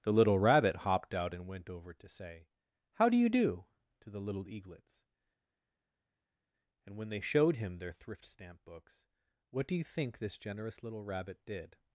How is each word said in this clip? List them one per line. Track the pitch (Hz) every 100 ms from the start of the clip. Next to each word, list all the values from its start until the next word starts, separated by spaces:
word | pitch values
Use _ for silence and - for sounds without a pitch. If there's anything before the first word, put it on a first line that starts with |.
The | 110
little | 107 107 98
rabbit | 107 147 104 -
hopped | 101 92 -
out | 92 87
and | 87 90
went | 95 87
over | 87 87
to | 85 -
say | - 90 82 80 _ _ _ _
how | - 233
do | 240
you | 233
do | 247 185 92 - _ _ _
to | -
the | 101
little | 101 98 98
eaglets, | 107 95 85 _ _ _ _ _ _ _ _ _ _ _ _ _ _ _ _ _ _ _ _
and | - 101
when | 110
they | 104
showed | - 147 156 131
him | 101 90
their | 90
Thrift | - - -
Stamp | - - 90 85
Books, | - 85 _ _ _ _ _ _ _
what | 131 139
do |
you | 180
think | 160 - 131 -
this | 107 -
generous | 107 101 110 -
little | 117 113
rabbit | 101 95 92 92
did? | - 98 78 _ _